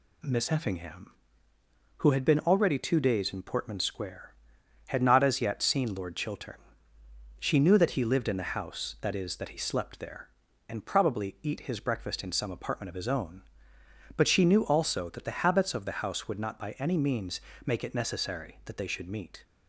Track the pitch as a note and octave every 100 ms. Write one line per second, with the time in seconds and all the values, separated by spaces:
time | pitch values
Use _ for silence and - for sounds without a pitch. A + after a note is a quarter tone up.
0 | _ _ D3 B2 - D#3 A#2+ F2+ E2 E2+
1 | F#2 _ _ _ _ _ _ _ _ _
2 | D3+ C3+ C3 D3+ - G3 G3+ C#3 - E3
3 | C3 A2 F#2+ F#2+ - B2 - G2+ - -
4 | G2 F#2 - - - _ _ - - B2+
5 | B2+ B2+ C#3 - G#2+ - - C#3+ B2 F#2+
6 | F2+ E2+ - G2+ - - - _ _ -
7 | - - - - - C#3+ D3+ G3+ F3 -
8 | A2+ C3 A2+ F#2+ F2 A2 E2+ - - -
9 | G#2 G2 F#2 - F#2+ - - B2+ G2 -
10 | E2 - - _ _ _ - A2+ - F#3+
11 | F3 A2+ G2 - D3 D3 - A2+ - A#2
12 | G#2 - F#2+ - G2+ F2 - - F#2+ F2
13 | G2 C3+ E2 F#2+ - - - - - -
14 | - - D3+ - E3+ G#3 A3 D3 D#3+ -
15 | F2 - - - F3 F3+ F#3 A#2 G2+ -
16 | G#2 F2+ - G2+ A2 - G#2 - C#3+ F3+
17 | C#3+ A#2+ F#2 - - - - A#2+ A#2+ B2
18 | A2+ G2 - E2+ D#2+ - - A2 F#2+ -
19 | F2 G#2 E2+ - _ _